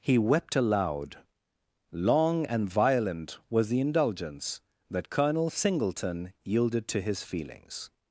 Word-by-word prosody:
he 130 -3 +4
wept 135 +11 +2
aloud. 95 - 0 0.7
Long 155 - +2
and 110 -6 -1
violent 105 -6 +1
was 115 -2 +2
the 125 +2 +1
indulgence 110 - -1 0.3
that - - -4
Colonel 150 +3 +2
Singleton 95 - -1
yielded 115 +1 +1
to 105 - 0
his 100 -2 -3
feelings. 80 -6 -9
110 Hz, 120 wpm, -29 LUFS, 90-140 Hz, 0.7 s, he